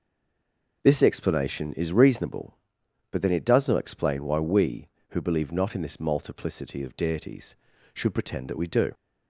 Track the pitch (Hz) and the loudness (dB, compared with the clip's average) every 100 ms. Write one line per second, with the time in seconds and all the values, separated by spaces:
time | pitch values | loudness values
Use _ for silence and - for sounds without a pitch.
0 | _ _ _ _ _ _ _ _ - 143 | _ _ _ _ _ _ _ _ 4 6
1 | 123 - 98 78 69 - 76 - 82 92 | 4 4 0 0 -2 -4 -6 -4 0 6
2 | 139 120 78 50 50 _ _ _ _ _ | 6 4 -4 -6 -12 _ _ _ _ _
3 | _ 92 92 87 92 127 135 87 - - | _ -2 0 0 4 2 4 0 -2 -2
4 | 76 69 71 76 80 101 78 57 - _ | -2 -2 -2 -2 2 2 2 -2 -14 _
5 | _ 87 85 80 71 85 98 98 78 - | _ -4 0 -2 0 -2 -2 -4 -6 -4
6 | 80 73 - - - - 69 71 65 - | -2 -2 -4 -8 -8 -6 -8 -8 -8 -4
7 | 82 78 - 50 - - _ _ _ - | -2 -2 -6 -12 -14 -14 _ _ _ -4
8 | 107 107 - 71 65 67 85 120 71 - | -2 -2 -4 -6 -6 -6 -2 0 0 -4
9 | _ _ | _ _